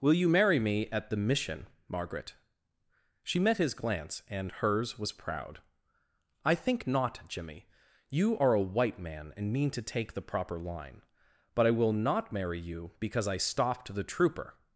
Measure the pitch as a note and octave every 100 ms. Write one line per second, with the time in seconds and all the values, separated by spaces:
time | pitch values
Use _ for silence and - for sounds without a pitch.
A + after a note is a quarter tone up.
0 | C#3 F3 F3 E3+ G#3 D3+ G#2+ G#2 A2 A2
1 | - G#2 G#2 C#3 - D#2+ - _ _ F2+
2 | F2 D#2 - - _ _ _ _ _ _
3 | _ _ - F3 G3+ A3 D#3 - A#2 F2+
4 | D2+ - _ G2 F#2+ - A2 G#2 A#2+ -
5 | G#2 - - D#2 - - _ _ _ _
6 | _ _ _ _ C#3+ F3 - A#3+ - C3+
7 | B2+ - E2 - E2 D2+ _ _ _ _
8 | _ C#3+ G#3+ A3+ C3+ G#2+ F#2+ G#2 A#2+ -
9 | E2+ D#2 D2+ - G#2 B2+ C#3+ C3 A2 B2
10 | A2+ - - G2 F#2 E2+ F2 E2+ C#2 A#1+
11 | _ _ _ _ _ - A#2 A#2 A2+ G#2+
12 | A2+ G3 - G2+ F2+ F2 E2+ E2 E2+ _
13 | A2 B2 G2+ F#2+ - - B2 A2 - G2+
14 | F#2+ - F3 D#3+ - _ _